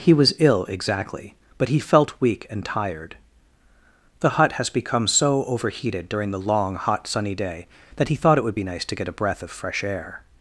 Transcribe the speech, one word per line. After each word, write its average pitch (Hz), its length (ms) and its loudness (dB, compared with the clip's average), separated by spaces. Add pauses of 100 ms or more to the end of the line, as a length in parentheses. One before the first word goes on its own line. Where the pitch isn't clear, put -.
He 170 120 6
was 143 260 6
ill 117 260 4
exactly, 98 680 -6 (240)
but 131 100 2
he 143 80 2
felt 151 420 4
weak - 300 0
and 104 160 -6
tired. 82 520 -6 (1040)
The 117 80 4
hut 156 240 4
has - 180 -4
become 117 360 0
so 139 380 2
overheated 107 640 -4
during 104 220 -2
the 98 80 -4
long, 98 340 0
hot - 320 -2
sunny 104 300 -4
day 90 320 -6 (300)
that 147 100 0
he 151 80 0
thought 156 220 4
it 117 80 0
would 107 100 -2
be 98 100 -4
nice 90 220 -6
to - 100 -6
get 92 140 -6
a - 20 -8
breath 98 300 -4
of 87 80 -10
fresh - 340 -6
air. 92 380 -6 (200)